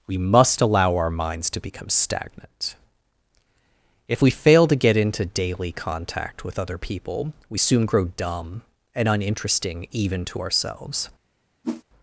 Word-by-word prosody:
We 95 - -4
must 110 +8 +5
allow 95 -6 +4
our 85 -2 0
minds 80 0 -3
to - - -5
become - - -13
stagnant. - - -2 1.3
If 120 +4 -1
we 130 -2 +7
fail 165 +2 +7
to 150 -2 +3
get 115 -4 +4
into 105 0 +1
daily 90 -1 -4
contact 80 +1 -7
with - - -10
other 90 -2 -5
people, 105 - -7 0.2
we - - -4
soon 120 -4 +4
grow 100 -3 +2
dumb 85 +3 -8 0.3
and 115 -2 +1
uninteresting 100 -4 -1
even 95 -5 -3
to - - -7
ourselves. - - -2
95 Hz, 140 wpm, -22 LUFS, 90-115 Hz, 1.3 s, we